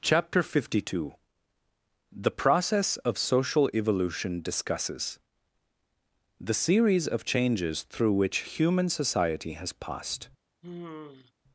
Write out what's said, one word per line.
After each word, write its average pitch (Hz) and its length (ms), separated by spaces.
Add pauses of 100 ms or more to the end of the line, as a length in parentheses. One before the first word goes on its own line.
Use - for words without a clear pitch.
CHAPTER 170 380
fifty 127 440
two 78 260 (1000)
THE 101 180
PROCESS 180 680
OF 113 200
SOCIAL 135 560
EVOLUTION 92 720
(Discusses - 760 (1200)
the 104 140
series 190 540
of - 180
changes 107 600
through 113 280
which - 480
human 180 300
society 82 640
has 82 180
passed.) - 560 (1300)